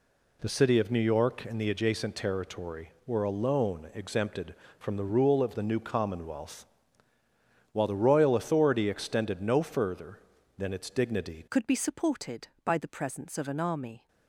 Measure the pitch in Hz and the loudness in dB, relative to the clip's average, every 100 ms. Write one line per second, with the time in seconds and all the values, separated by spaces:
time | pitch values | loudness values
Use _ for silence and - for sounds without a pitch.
0 | _ _ _ _ 110 - 131 120 104 120 | _ _ _ _ -6 2 6 6 4 2
1 | 110 110 123 - - 113 107 98 113 107 | 4 4 2 0 -8 -4 -2 2 0 0
2 | 104 - 104 95 90 - 87 80 82 _ | -4 -4 -2 -2 -6 -8 -10 -10 -14 _
3 | - 113 101 101 120 143 110 85 80 113 | -4 0 0 0 0 2 2 -2 -10 -12
4 | 95 113 104 - 82 - - - - 101 | -2 0 0 -4 -8 -14 -20 -10 -6 -4
5 | 98 113 135 139 123 113 107 113 110 113 | 0 4 4 4 0 -2 -2 -2 -2 -2
6 | 104 90 82 76 78 - - _ _ _ | 0 -4 -8 -10 -12 -16 -20 _ _ _
7 | _ _ _ _ _ _ _ 110 104 98 | _ _ _ _ _ _ _ -2 0 2
8 | 120 147 147 117 - 160 151 120 104 95 | 6 6 6 4 2 4 4 4 0 -2
9 | - 117 107 90 104 135 165 139 101 90 | -2 -2 0 -2 2 2 2 -2 -2 -4
10 | 80 95 _ _ _ - 95 95 - - | -12 -18 _ _ _ -6 -4 -4 -4 -2
11 | 120 104 87 80 - 269 - 262 - - | 0 0 -4 -12 -2 -2 0 -2 -2 -2
12 | 330 254 - 117 - _ - 170 - - | -2 -2 -8 -12 -14 _ -2 -2 -2 -6
13 | 139 - - - 139 139 170 156 123 113 | -6 -6 -8 -6 -4 -2 -2 -4 -6 -12
14 | _ _ | _ _